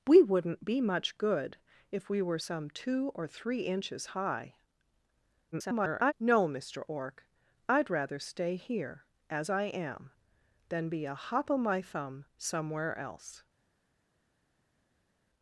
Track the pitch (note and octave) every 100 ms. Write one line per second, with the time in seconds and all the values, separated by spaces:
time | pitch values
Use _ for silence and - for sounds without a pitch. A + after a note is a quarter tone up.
0 | - F4 A#3+ F#3+ E3+ - - B3+ A3+ F3
1 | - - G#3+ E3+ C3 - _ - _ G3+
2 | - G3+ F3 E3 - E3 D3 - B3+ C4
3 | C#4 - D#3+ - A#3 B3 F3+ F#3+ F#3+ B2
4 | - F#3+ F#3+ A#2 B2+ _ _ _ _ _
5 | _ _ _ _ _ D#3+ G3 A3+ F#3 D#3
6 | - - A3+ A#3 E3+ C3+ - C3+ - D3+
7 | C3 - _ _ _ _ - C4+ D4 E3
8 | C#3 C#3+ - - F3 F3+ - A#3 C3 -
9 | _ _ _ D#3 D#3 G3 G3+ - D3+ -
10 | C3 _ _ _ _ _ _ E3+ E3 E3
11 | C#3+ C#3 - A#3+ D4 C#4 A3+ F#3 F#3 E3
12 | C#3 C3+ - _ - E3+ D#3 D#3 D#3+ -
13 | C3 E2+ - - _ _ _ _ _ _
14 | _ _ _ _ _ _ _ _ _ _
15 | _ _ _ _